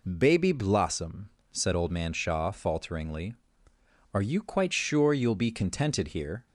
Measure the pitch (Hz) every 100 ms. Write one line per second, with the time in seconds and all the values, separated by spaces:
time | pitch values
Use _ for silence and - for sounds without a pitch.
0 | 95 87 131 170 185 147 98 101 87 -
1 | 82 87 101 _ _ - 101 85 85 85
2 | 82 82 - 80 82 - - 98 - 82
3 | 80 78 90 113 _ _ _ _ _ _
4 | _ 101 101 180 - - 185 - - 147
5 | 147 143 120 101 117 113 92 - 147 131
6 | 76 82 73 104 _